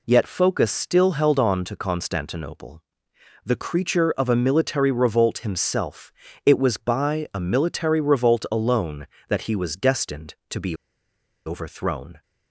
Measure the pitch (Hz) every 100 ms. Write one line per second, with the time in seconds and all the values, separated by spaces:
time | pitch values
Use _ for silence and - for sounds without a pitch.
0 | - 120 - - 185 180 117 - - 175
1 | 190 147 151 135 113 92 90 95 95 87
2 | - 85 76 85 73 76 62 78 _ _
3 | _ _ - _ 107 123 - 175 185 175
4 | 165 - 123 120 123 151 156 143 139 123
5 | 123 110 117 - 110 92 - 120 82 -
6 | - _ - - - 131 131 110 - 120
7 | 143 156 156 98 90 120 170 - 160 156
8 | 143 139 120 117 - 113 113 123 82 73
9 | 73 _ _ 101 - 104 90 92 131 127
10 | - 78 78 - _ 101 87 80 _ _
11 | _ _ _ _ 78 87 80 - 92 73
12 | 69 80 _ _ _